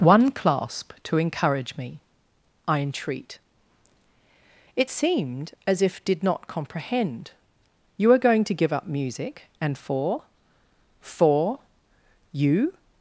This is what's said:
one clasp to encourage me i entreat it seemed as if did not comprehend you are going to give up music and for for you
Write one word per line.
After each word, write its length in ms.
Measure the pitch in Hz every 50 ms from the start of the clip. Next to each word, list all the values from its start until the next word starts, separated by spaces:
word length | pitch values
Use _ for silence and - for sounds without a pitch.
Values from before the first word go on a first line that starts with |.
one 300 | - 160 196 220 247 277
clasp 640 | - - - 180 143 127 117 120 - - - _ - _ _
to 140 | - 170
encourage 600 | 160 165 170 - - - 151 139 135 127 - -
me 240 | - 127 123 151 151 _ _ _ _ _ _ _ _ _ _ _ _ _
i 120 | - 156 143
entreat 580 | 143 143 135 - - - 135 131 - - - - _ _ _ _ _ _ _ _ _ _ _ _ _ _ _ _ _ _ _ _ _ _ _ _ _ _ _
it 140 | - 262
seemed 640 | 254 - - 294 339 370 269 160 127 123 131 151 - - _ _
as 140 | - 196 175
if 240 | 196 185 - - _
did 180 | - 190 156
not 240 | 190 190 170 - -
comprehend 840 | - - 165 147 - - 165 - - 240 247 226 160 117 113 - - _ _ _ _ _ _ _ _ _ _ _ _ _
you 160 | - 202 226
are 60 | 247 254
going 260 | 247 247 226 220 214
to 80 | -
give 200 | 196 147 165 147
up 120 | 151 139 -
music 640 | - 143 143 139 127 120 - 143 262 - - - _ _ _
and 160 | 160 147 139
for 500 | - - - 139 131 139 170 220 311 - _ _ _ _ _ _ _ _ _ _ _ _ _ _ _
for 600 | - - - - 175 151 147 147 160 196 262 - _ _ _ _ _ _ _ _ _ _ _ _ _ _
you 440 | - 139 143 143 147 190 262 349 - _ _ _ _ _